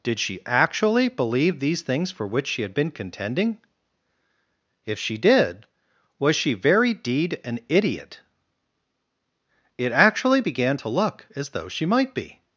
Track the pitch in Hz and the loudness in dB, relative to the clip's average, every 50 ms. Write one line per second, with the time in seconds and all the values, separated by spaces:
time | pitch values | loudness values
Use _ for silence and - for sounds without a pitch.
0 | _ 123 113 - - - 95 90 _ - 123 123 156 160 - - 220 214 220 240 | _ -4 -4 -2 -4 -6 -8 -10 _ 0 2 2 2 2 2 0 0 2 2 2
1 | 254 247 247 - 127 113 117 127 147 185 180 135 135 143 170 160 - - 127 156 | 0 0 -2 -2 -2 0 0 2 2 0 0 0 -2 -4 -4 -4 -4 -4 -2 -2
2 | 180 180 - - 110 98 104 135 143 - - - 107 98 95 143 151 165 - - | -2 -6 -6 -8 -6 -2 -2 -2 -2 -2 -6 -4 -6 -4 -2 -2 -2 -2 -4 -8
3 | 101 95 - - 98 107 127 165 208 233 214 - _ _ _ _ _ _ _ _ | -10 -10 -8 -6 -6 -4 -2 0 -2 -2 -2 -6 _ _ _ _ _ _ _ _
4 | _ _ _ _ _ _ _ _ _ _ _ _ _ _ _ _ _ 110 107 - | _ _ _ _ _ _ _ _ _ _ _ _ _ _ _ _ _ -8 -6 -6
5 | - - 110 110 117 196 262 254 147 87 90 98 - _ _ _ _ _ _ _ | -6 -8 -6 2 4 4 6 6 4 0 -2 -12 -20 _ _ _ _ _ _ _
6 | _ _ _ _ 139 147 156 - - 160 120 95 - 143 180 214 247 240 220 - | _ _ _ _ 0 0 0 0 -2 -2 -2 2 2 4 4 4 2 0 -2 -2
7 | - 120 123 143 165 175 165 - - 123 117 117 _ - 151 185 214 170 101 71 | -4 -2 -2 0 -2 -2 -4 -8 -8 -8 -8 -8 _ 2 2 2 2 2 -4 -4
8 | 71 _ - - _ _ _ _ _ _ _ _ _ _ _ _ _ _ _ _ | -10 _ -20 -20 _ _ _ _ _ _ _ _ _ _ _ _ _ _ _ _
9 | _ _ _ _ _ _ _ _ _ _ _ _ _ _ _ - 123 123 113 135 | _ _ _ _ _ _ _ _ _ _ _ _ _ _ _ -4 -4 0 4 6
10 | 185 214 208 - - 254 262 269 247 160 123 - 123 127 143 139 - 113 117 160 | 6 6 6 2 2 2 2 4 2 -2 -2 0 0 0 0 -2 -4 -2 -2 0
11 | 214 196 - - - _ - 139 143 - - 90 80 92 - - 160 170 220 254 | 0 -2 -4 -8 -20 _ -8 -8 -8 -6 -6 -8 -8 -6 -6 -4 -2 0 2 0
12 | 269 269 _ 123 85 76 - _ _ _ _ | 0 -2 _ -10 -10 -10 -16 _ _ _ _